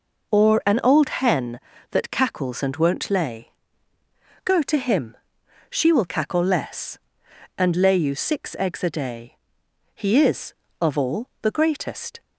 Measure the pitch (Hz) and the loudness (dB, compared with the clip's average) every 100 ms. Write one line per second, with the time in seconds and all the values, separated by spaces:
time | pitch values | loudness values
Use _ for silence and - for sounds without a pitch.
0 | _ _ _ 208 214 214 - 208 - 294 | _ _ _ 4 4 4 2 2 4 4
1 | 294 - 262 147 120 120 _ - _ 190 | 4 0 0 0 -2 -8 _ -20 _ -4
2 | - - 247 - 131 120 135 135 165 - | -4 -2 -2 -2 -6 -2 -4 0 0 0
3 | - 196 143 113 - _ _ _ _ _ | -2 -2 -2 -6 -16 _ _ _ _ _
4 | _ _ _ _ - 370 - 294 247 190 | _ _ _ _ 0 0 2 -2 0 0
5 | 113 - _ _ _ _ _ - 330 311 | -2 -14 _ _ _ _ _ 0 4 4
6 | 180 - - 180 180 175 120 - - - | 2 -4 -2 0 2 0 -2 -12 -14 -16
7 | _ _ _ - - - 185 170 190 190 | _ _ _ -20 -20 -2 0 2 2 2
8 | 143 139 - 311 - - 190 - 175 160 | 0 -2 -4 -4 -6 -6 -6 -2 -4 -4
9 | 131 117 120 _ _ _ _ _ _ _ | -6 -8 -14 _ _ _ _ _ _ _
10 | 196 240 285 131 - _ _ _ 160 143 | 0 4 4 0 -10 _ _ _ -2 0
11 | 127 180 247 _ 214 254 320 294 - - | -2 -4 -8 _ -4 0 -2 -2 -8 -10
12 | - - _ | -14 -16 _